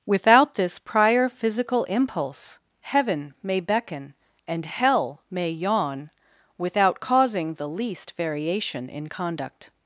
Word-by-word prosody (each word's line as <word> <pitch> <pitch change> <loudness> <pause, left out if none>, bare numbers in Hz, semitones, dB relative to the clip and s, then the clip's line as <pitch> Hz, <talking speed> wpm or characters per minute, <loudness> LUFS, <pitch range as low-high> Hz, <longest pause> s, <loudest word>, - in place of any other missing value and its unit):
Without 225 +8 +7
this 180 -4 -2
prior 230 +4 +4
physical 245 0 -1
impulse, 255 +8 -3 0.2
heaven 180 - -1
may 190 -1 -1
beckon 170 - -3 0.3
and 165 -1 -5
hell 240 - +1
may 180 -3 -3
yawn 165 -5 -2 0.5
without 185 +1 +2
causing 240 -11 +2
the 145 -2 -8
least 205 +3 -7
variation 160 - -3
in 150 +2 -10
conduct. 165 -5 -7
190 Hz, 115 wpm, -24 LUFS, 160-230 Hz, 0.5 s, Without